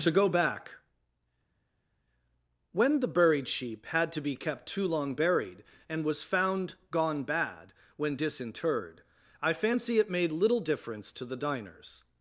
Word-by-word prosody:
To 170 - +6
go 195 +4 +5
back. 175 -3 0 2.0
When 285 +4 +4
the 250 - 0
buried 160 - +4
sheep 110 -3 -1
had 165 0 +1
to 155 -2 -2
be 145 -1 -3
kept 135 -1 -6
too 195 0 0
long 145 -5 -2
buried 150 - +1 0.3
and 160 0 -3
was 155 0 0
found 190 -1 0 0.2
"gone 160 -3 0
bad" - - -3 0.2
when 150 -1 -2
disinterred, 140 -6 -1 0.4
I 160 - +3
fancy 230 +5 +2
it 210 -3 +3
made 175 -3 +1
little 220 +9 +3
difference 120 - -4
to 130 - -6
the 130 +1 -7
diners. 125 - -6
160 Hz, 150 wpm, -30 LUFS, 140-185 Hz, 2.0 s, To